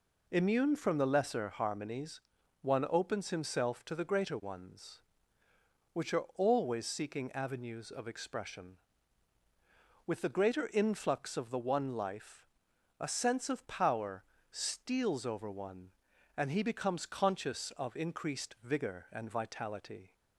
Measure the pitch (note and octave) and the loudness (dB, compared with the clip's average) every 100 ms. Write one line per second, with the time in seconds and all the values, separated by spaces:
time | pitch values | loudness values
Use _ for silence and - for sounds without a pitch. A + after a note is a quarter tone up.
0 | _ _ _ F3 F#3 A3+ C#4+ D4 G#3+ D#3 | _ _ _ 2 6 6 4 4 4 4
1 | C3+ C#3 C3 A#2+ G#2 - A2 G2+ G#2 A#2+ | 6 4 4 -2 -2 0 0 0 -4 -6
2 | D#3 - _ _ _ _ C3 C3+ C#3 E3+ | -6 -12 _ _ _ _ 2 2 4 2
3 | F#3 G#3 F3+ E3+ D3+ - B2 A#2+ - E3 | 4 -2 0 -2 0 0 0 -2 -6 -6
4 | E3+ G3 G3 B2+ G2 F#2 F#2 G2 - - | 0 0 0 -4 -6 -10 -12 -16 -18 -18
5 | _ _ _ _ _ _ _ _ _ E3+ | _ _ _ _ _ _ _ _ _ -4
6 | D#3 E3 - - G3 A#3+ C#3 A#2 A2 - | 0 0 -2 2 4 6 4 0 -2 -4
7 | D3 C#3 B2+ C3+ C3+ C3 A#2+ A2+ G#2+ - | -4 -4 -4 -4 -4 -4 -6 -8 -10 -10
8 | A2+ - - A#2+ G2 - F#2 F#2 _ _ | -10 -10 -6 -6 -6 -10 -14 -18 _ _
9 | _ _ _ _ _ _ _ _ _ _ | _ _ _ _ _ _ _ _ _ _
10 | - D#3+ E3 F3+ G#3 C#4 C4 G#3 G#3+ G3+ | -4 0 0 4 4 4 2 4 4 2
11 | - C#3 - - A#2 B2+ A#2+ C#3 C3+ A#2 | 0 0 -2 -6 -2 -2 2 2 2 -2
12 | G2 G#2 - - _ _ _ _ _ _ | -4 -6 -12 -20 _ _ _ _ _ _
13 | C#3+ - A#3+ B3+ - B3+ - - F3 A#2 | -4 0 2 2 0 -4 -4 2 4 4
14 | G2+ F#2+ _ _ _ - - - - B3+ | -2 -6 _ _ _ -4 -4 -4 -2 0
15 | A#3+ C#3 A#2+ G#2+ G#2+ G2 F#2+ F#2 F#2 _ | 2 0 -2 -2 -4 -6 -8 -8 -16 _
16 | _ _ _ - C#3 F3+ A3 - G3 F3 | _ _ _ -2 0 2 0 0 0 0
17 | - - G3 F#3+ C#3+ A#2 - - B2+ - | -6 2 2 4 -2 -4 -8 -4 -6 -2
18 | E3 E3 D#3+ C3 - - A#2+ D3 A2+ F#2 | -4 -2 -4 -4 -8 -12 -2 0 0 -4
19 | - A2+ A2 A#2 A2+ - A2 G#2 - G2+ | -10 -8 -4 -4 -4 -6 -6 -6 -10 -14
20 | F#2 _ _ | -14 _ _